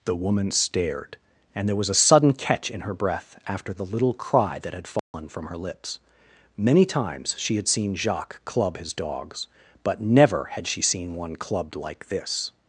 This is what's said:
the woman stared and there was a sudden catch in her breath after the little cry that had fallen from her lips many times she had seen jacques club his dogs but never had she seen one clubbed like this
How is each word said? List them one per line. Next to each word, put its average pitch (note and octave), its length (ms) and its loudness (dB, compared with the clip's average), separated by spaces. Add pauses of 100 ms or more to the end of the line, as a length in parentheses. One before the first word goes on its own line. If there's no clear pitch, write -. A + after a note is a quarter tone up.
the F#2+ 100 0
woman G2 340 0
stared D#2 680 -2 (360)
and G2+ 160 -2
there G#2 60 2
was G2+ 140 0
a - 180 2
sudden D3 260 8
catch - 380 -2
in F#2 120 -8
her G2+ 120 -6
breath F2+ 520 -2
after G2 280 -6
the F#2+ 100 -6
little A#2 300 0
cry F#2+ 460 2
that E2 120 -8
had F2+ 160 -10
fallen - 400 -8
from D#2+ 200 -10
her E2+ 100 -8
lips - 420 -10 (560)
many C#3 300 6
times F2 520 -4
she - 180 -2
had G2+ 120 -2
seen G2+ 260 0
jacques F#2 520 -4
club F#2 320 0
his D#2+ 160 -10
dogs D2+ 520 -8 (380)
but F#2+ 160 -2
never G#2+ 520 6
had F2 140 -8
she - 140 -6
seen F2+ 340 -2
one E2+ 220 -8
clubbed E2 400 -4
like D2+ 320 -10
this - 440 -4 (160)